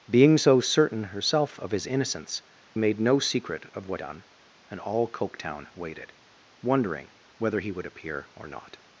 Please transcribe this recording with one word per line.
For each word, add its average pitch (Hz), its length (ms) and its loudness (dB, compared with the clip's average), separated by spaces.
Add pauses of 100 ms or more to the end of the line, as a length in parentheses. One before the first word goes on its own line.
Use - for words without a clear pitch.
Being 135 280 8
so 135 220 6
certain 113 460 0
herself 104 540 -2
of 92 120 -8
his 95 160 -4
innocence, 127 540 -4 (340)
made 107 260 2
no 127 180 4
secret - 460 -4 (100)
of 95 140 -10
what 87 120 -4
done, 76 260 -10 (460)
and 98 100 -12
all 110 280 -2
Coketown 78 680 -8
waited, 82 380 -10 (480)
wondering 107 460 0 (320)
whether 107 220 0
he 98 120 -8
would 87 140 -8
appear 78 480 -10
or 85 120 -16
not. 71 320 -16 (220)